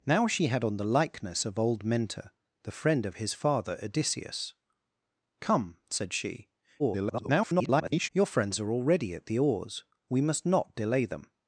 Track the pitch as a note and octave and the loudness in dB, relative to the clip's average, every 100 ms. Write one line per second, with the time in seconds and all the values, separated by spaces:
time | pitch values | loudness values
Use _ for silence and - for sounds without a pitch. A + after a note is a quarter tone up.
0 | - F3 A#3 - D3+ B2 A2+ G#2 G#2 B2+ | 2 2 2 2 2 2 0 0 2 2
1 | D#3+ - F#2+ E2+ A2+ G2 A#2 A2 G#2 A#2 | 2 -4 -6 -4 -4 0 2 2 0 0
2 | A2+ - - _ _ _ - - D3+ D3+ | 0 -6 -14 _ _ _ -14 -2 0 2
3 | G2+ - G#2+ - D3 C3+ F#2+ F2 G#2+ D3+ | -2 -6 -8 -2 0 0 -2 -6 -4 -4
4 | C#3+ - - - - _ _ _ _ _ | -4 -4 -8 -10 -10 _ _ _ _ _
5 | _ _ _ _ - G3 F2+ E2+ _ - | _ _ _ _ 0 2 0 -10 _ -6
6 | F#2+ - G2 - - _ _ _ C3+ G2 | -4 -4 -6 -8 -16 _ _ _ 0 2
7 | G2+ A#2 G#2 D3+ A3 F3+ - C#3 - D#3 | -2 -2 0 0 2 0 4 2 2 -2
8 | - F3+ G3 C3 G2+ G2 G#2+ A#2+ B2+ F3 | 0 0 2 2 0 -2 -2 0 2 2
9 | G#2+ E2 - A2 C#3+ G2 F2 - _ _ | 0 -6 -2 2 2 2 -4 -12 _ _
10 | _ B2+ D3+ D3+ F3 F#3 - - G#2+ C3 | _ 0 2 0 2 0 0 -4 0 0
11 | A2+ D#2 D2+ _ | 0 -6 -12 _